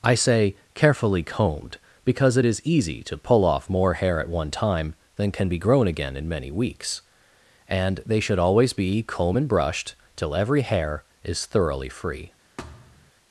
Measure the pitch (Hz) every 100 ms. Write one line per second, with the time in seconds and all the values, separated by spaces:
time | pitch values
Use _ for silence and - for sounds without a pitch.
0 | 123 123 - 117 104 - _ - 151 131
1 | 110 95 78 - 101 76 - - _ _
2 | - 123 135 123 123 107 - 165 85 58
3 | - 76 - 120 90 69 - 95 92 82
4 | 92 82 76 85 78 - 110 85 78 -
5 | _ - 104 - 95 87 95 139 104 78
6 | 69 67 80 78 65 90 117 - - -
7 | _ _ _ _ _ _ - 95 92 92
8 | - 110 - 95 87 101 123 - 92 104
9 | 113 - 87 104 143 95 71 - - -
10 | _ - 80 76 104 147 123 101 76 73
11 | _ _ - 87 - 110 80 69 65 -
12 | 90 65 85 _ _ - - - - -
13 | _ _ _